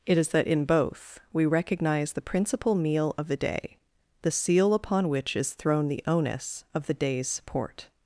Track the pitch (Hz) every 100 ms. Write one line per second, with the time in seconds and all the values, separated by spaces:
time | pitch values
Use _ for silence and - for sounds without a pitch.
0 | - 170 156 160 - 156 143 160 - -
1 | - - _ 160 156 165 - 180 160 151
2 | 147 - - 185 208 254 233 196 156 156
3 | 156 - 156 143 - - - - _ _
4 | _ _ 165 - - 175 196 214 - 190
5 | 180 139 - - 135 - 156 151 147 143
6 | - 170 139 - - - _ 160 147 156
7 | 139 127 131 - - 131 113 - - _